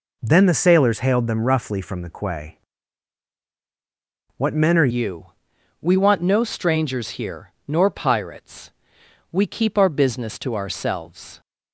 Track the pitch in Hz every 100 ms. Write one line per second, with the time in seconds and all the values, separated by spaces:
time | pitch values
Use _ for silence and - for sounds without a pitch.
0 | _ _ 113 165 196 160 180 170 127 110
1 | 131 123 113 110 117 131 - 101 - 90
2 | 87 - 101 80 78 _ _ _ _ _
3 | _ _ _ _ _ _ _ _ _ _
4 | _ _ _ _ 123 147 156 175 143 120
5 | 110 85 - _ _ _ _ _ 160 190
6 | 196 190 175 208 233 - 175 160 151 127
7 | 113 - 104 82 - _ - 156 190 -
8 | 139 113 90 78 _ - - _ _ _
9 | _ _ _ 170 202 - 220 208 190 143
10 | 135 123 113 - 131 110 98 - 123 92
11 | 82 - - - _ _ _